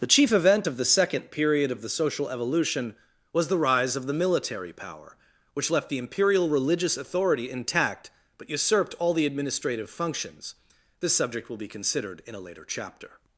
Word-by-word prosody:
The - - -2
chief 285 -3 +7
event 200 0 +5
of 140 -7 -3
the 125 - -2
Second 180 +8 +4
Period 150 -3 +1
of 125 - -9
the 110 - -9
social 145 -2 -1
evolution 125 -2 -2 0.4
was 170 -1 +1
the 190 - +2
rise 130 -4 +2
of 130 -1 -6
the 140 - -2
military 165 - -1
power, - - -15 0.4
which - - -1
left - - 0
the 140 - -3
imperial 190 +7 +2
religious 160 +5 +1
authority 180 -9 -1
intact, 125 -2 -1 0.3
but - - -18
usurped 165 +6 +1
all 170 0 +2
the 160 -3 +2
administrative 135 -6 -3
functions 170 -3 -6 0.5
(this - - +3
subject 120 -2 -2
will 120 - -9
be 105 -1 -10
considered 100 -3 -4
in 115 - -13
a 100 - -12
later 85 -2 -16
chapter). - - -10
145 Hz, 180 wpm, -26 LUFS, 120-170 Hz, 0.5 s, chief